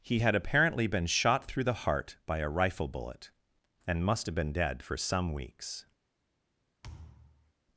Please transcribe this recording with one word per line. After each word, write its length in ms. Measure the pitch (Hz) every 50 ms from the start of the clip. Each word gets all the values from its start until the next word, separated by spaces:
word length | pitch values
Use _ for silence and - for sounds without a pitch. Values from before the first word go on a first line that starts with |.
He 180 | _ - 123 113
had 140 | 117 113 104
apparently 540 | 101 - - - 143 160 165 - - 117
been 180 | 104 104 92 85
shot 400 | 85 - - - 117 123 135 -
through 200 | - - 135 127
the 160 | 123 117 -
heart 360 | - - 73 69 - - - _ _
by 140 | - 80 78
a 100 | 76 76
rifle 380 | 73 85 92 95 - - 80
bullet, 420 | 69 67 65 58 60 62 - - - _ _ _ _ _ _ _ _ _ _ _
and 200 | - 87 82 87
must 220 | 98 113 - -
have 100 | - 82
been 180 | 85 80 76
dead 300 | 73 85 85 71 65 64
for 140 | - - 71
some 360 | - - - 98 92 90 85
weeks. 540 | 76 71 64 - _ _ - - - - - _ _ _ _ _ _ _ _ _ _ _ _ _ _ _ _ _ _ _ - - - - - - - - - - _ _ _ _ _ _ _ _ _